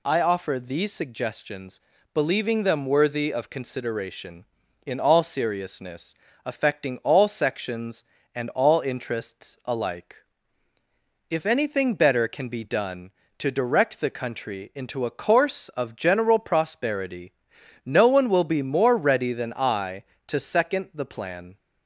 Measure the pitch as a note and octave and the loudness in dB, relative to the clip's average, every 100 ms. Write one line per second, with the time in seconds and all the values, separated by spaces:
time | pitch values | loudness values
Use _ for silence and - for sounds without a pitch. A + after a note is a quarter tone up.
0 | C#3 E3 E3+ F3 - C3 B2 C#3+ G#3 - | 2 2 4 2 0 -4 -2 -4 -2 -4
1 | C#3+ A2+ A2+ - - G2 F#2+ - _ _ | -8 -4 -4 -4 -12 -12 -12 -18 _ _
2 | _ D#3 D3+ G3+ G#3 A3 F#3+ D#3 C3+ C#3+ | _ -2 2 2 2 0 2 0 2 4
3 | D3 D3 D3 A#2+ - C3+ B2 C3+ A#2+ G#2+ | 4 2 -2 -4 -6 -10 -8 -6 -4 -4
4 | F#2+ - F2 E2+ - _ _ _ - C3 | -6 -10 -14 -16 -20 _ _ _ -10 0
5 | C3+ E3 D#3+ C#3 A2+ G2+ F#2+ - F#2 E2+ | 6 6 4 -2 -2 -2 -8 -10 -12 -12
6 | - - _ _ B2+ - D3+ - C3+ B2 | -14 -16 _ _ -12 -2 -2 0 -8 -6
7 | C3 E3 G#3 - C#3 - - A#2 A#2 A2+ | 4 4 4 2 -2 -2 -8 -6 -6 -10
8 | _ _ _ B2 A#2 - C#3 D#3+ C3+ B2+ | _ _ _ -8 -6 2 4 4 0 -6
9 | - A#2 - - - - - A#2+ G2 F2 | -4 -6 -6 -12 -14 -10 -4 -2 -2 -4
10 | _ - _ _ _ _ _ _ _ _ | _ -20 _ _ _ _ _ _ _ _
11 | _ _ _ D#3+ G3 B3 D4 C#4 C4 F#3 | _ _ _ -4 0 0 0 0 0 4
12 | D3+ B2 A2+ - B2+ A#2 A2 A2 G2+ F#2 | 4 4 0 -4 -6 -6 -4 -4 -4 -8
13 | F#2 _ _ _ C#3+ C3 B2 D3+ A3+ - | -14 _ _ _ -2 0 2 2 2 -2
14 | C#3 - B2 A2+ - G2 G2+ C#3 B2+ C#3 | -6 -4 -8 -8 -10 -10 -10 -10 -8 -4
15 | A#2+ - - A3+ C#4+ - - - A#2+ A2+ | -6 -4 4 4 4 -2 -6 -6 -6 0
16 | E3 G3+ A3+ A3+ - D#3+ D#3+ - A#2 G2+ | 2 2 4 2 2 0 0 -4 -4 -4
17 | F#2 F2+ F2+ _ _ _ - _ C3 D3+ | -6 -10 -14 _ _ _ -20 _ 0 4
18 | A#3+ C4+ B3+ F#3 D#3 D#3+ C3+ D3+ A#3 A#3 | 6 6 4 2 2 0 0 2 4 4
19 | C#3+ C3 B2 A#2+ A#2 - C3 G#2+ F#2+ F#2+ | 2 2 0 -4 -6 -2 0 0 -4 -10
20 | _ _ - C#3+ - F3 E3 F#3+ - D3+ | _ _ -6 -4 0 0 0 -4 -6 -8
21 | C3 - G2 F2+ F2+ F#2+ _ _ | -8 -6 -8 -10 -14 -20 _ _